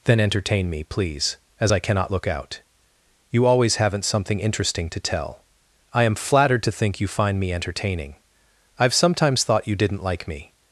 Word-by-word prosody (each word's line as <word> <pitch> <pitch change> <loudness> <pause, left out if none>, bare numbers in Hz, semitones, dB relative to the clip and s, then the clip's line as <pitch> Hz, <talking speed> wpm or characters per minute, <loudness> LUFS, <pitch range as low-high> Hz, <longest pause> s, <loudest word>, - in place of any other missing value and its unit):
Then 120 -3 +5
entertain 100 -2 +1
me, 75 -2 -7
please, 80 -4 -2 0.2
as - - +2
I - - +3
cannot - - -1
look - - -4
out. - - -6 0.7
You 120 +1 +3
always 125 -4 +5
haven't 100 -2 0
something 105 -2 -1
interesting 100 -5 -2
to - - -8
tell." - - -5 0.5
"I 120 0 +4
am 110 -2 +2
flattered 135 -1 +3
to 115 - +1
think 100 -3 -3
you 100 - -1
find 100 0 -1
me 95 -2 -2
entertaining. 90 -3 -5 0.6
I've 125 0 +3
sometimes 160 -7 +4
thought 110 -1 +1
you 105 - -1
didn't 100 -1 -1
like 95 -2 -5
me." - - -12
105 Hz, 180 wpm, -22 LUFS, 95-115 Hz, 0.7 s, Then